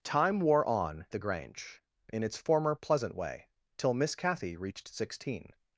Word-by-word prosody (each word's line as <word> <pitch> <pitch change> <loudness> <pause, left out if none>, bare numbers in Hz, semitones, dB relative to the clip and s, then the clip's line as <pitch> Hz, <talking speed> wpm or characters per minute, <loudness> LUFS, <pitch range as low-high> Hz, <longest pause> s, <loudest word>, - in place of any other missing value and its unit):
Time 180 +7 +4
wore 150 -3 +6
on 85 -7 -1
the 110 - -2
Grange 95 -5 -6 0.3
in 110 0 -2
its 110 0 -2
former 155 -1 +3
pleasant 150 0 +1
way - - -7 0.3
till 125 -2 +3
Miss 145 +4 +2
Cathy 180 - -1
reached 95 +3 -9
sixteen. - - -6
130 Hz, 155 wpm, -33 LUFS, 100-155 Hz, 0.3 s, wore